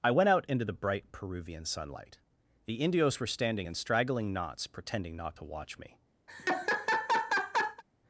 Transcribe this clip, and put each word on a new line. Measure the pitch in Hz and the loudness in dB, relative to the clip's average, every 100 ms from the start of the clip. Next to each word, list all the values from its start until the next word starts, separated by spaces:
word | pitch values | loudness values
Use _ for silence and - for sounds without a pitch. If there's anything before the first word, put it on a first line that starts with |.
I | 120 | 4
went | 131 202 | 6 6
out | 185 - | 6 4
into | 127 | 0
the | 107 | 0
bright | 95 98 101 - | 0 0 0 -4
Peruvian | - 98 90 85 80 | -10 -6 -6 -6 -8
sunlight. | 78 - 73 67 - - _ _ _ _ | -6 -6 -6 -10 -14 -20 _ _ _ _
The | - 113 | -8 0
Indios | 160 175 147 - | 2 4 4 4
were | 120 | -2
standing | - 117 107 | 0 0 0
in | 87 | -2
straggling | 85 - 117 127 123 104 | -6 0 2 4 0 0
knots, | 95 82 - | -2 -4 -6
pretending | - - - 107 85 82 | -10 -10 -6 -4 -4 -6
not | 82 | -8
to | - | -8
watch | 76 76 73 - | -10 -10 -10 -14
me. | - - _ _ - - - 719 762 855 - 880 906 906 - - - - 427 - _ _ | -18 -20 _ _ -20 -6 -2 -2 0 -2 2 0 2 0 2 0 2 0 0 -4 _ _